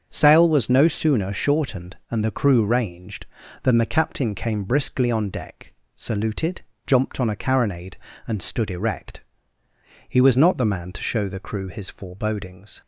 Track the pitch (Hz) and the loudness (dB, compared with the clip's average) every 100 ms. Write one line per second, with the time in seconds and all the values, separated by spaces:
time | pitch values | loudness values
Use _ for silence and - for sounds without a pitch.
0 | _ - 147 160 170 151 - 127 156 - | _ 2 4 6 4 2 2 4 4 2
1 | 156 127 95 98 - 151 147 87 87 - | 0 0 0 -2 0 0 -2 -6 -10 -14
2 | _ 117 107 - 143 123 104 120 107 87 | _ -2 -2 2 4 4 4 0 0 -8
3 | 90 - - - - - - 117 113 - | -14 -12 -14 -18 -20 -2 2 2 4 0
4 | 160 - 120 101 117 107 98 135 - - | 0 -2 -2 -2 -2 -2 0 0 0 -2
5 | 123 113 101 92 76 _ - _ _ - | 0 0 -2 -4 -10 _ -20 _ _ -10
6 | - 104 110 - 165 185 - _ - 127 | -4 0 -2 -2 -4 -4 -16 _ 2 2
7 | 131 - 117 101 127 131 113 87 90 - | 2 -2 -2 -2 0 0 0 -4 -10 -14
8 | - - - 104 - - 110 90 107 80 | -20 -14 -6 -4 -2 -2 -2 -2 -2 -4
9 | - - _ _ _ _ _ _ _ - | -10 -16 _ _ _ _ _ _ _ -20
10 | - 127 131 123 165 147 113 92 87 - | 0 4 4 6 4 4 0 0 -6 -6
11 | - 113 101 95 - 101 95 - 98 - | -4 -2 -2 -6 -6 -6 -6 -8 -10 -10
12 | 92 95 110 107 92 92 98 - | -12 -6 -4 -4 -6 -12 -12 -12